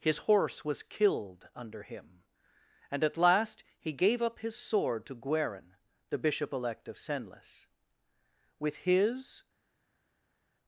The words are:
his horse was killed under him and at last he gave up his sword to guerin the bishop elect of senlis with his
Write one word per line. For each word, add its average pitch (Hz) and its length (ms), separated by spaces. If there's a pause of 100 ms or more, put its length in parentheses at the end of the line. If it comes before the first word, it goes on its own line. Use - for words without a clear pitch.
his 151 180
horse 196 460
was 147 160
killed 113 720
under 110 280
him 90 400 (680)
and 143 140
at 151 140
last 180 460 (160)
he 156 140
gave 196 260
up 233 200
his 220 160
sword 131 500
to 131 100
guerin 120 600 (340)
the 147 80
bishop 143 340
elect 123 360
of 147 100
senlis 107 720 (920)
with 151 180
his 208 680 (1200)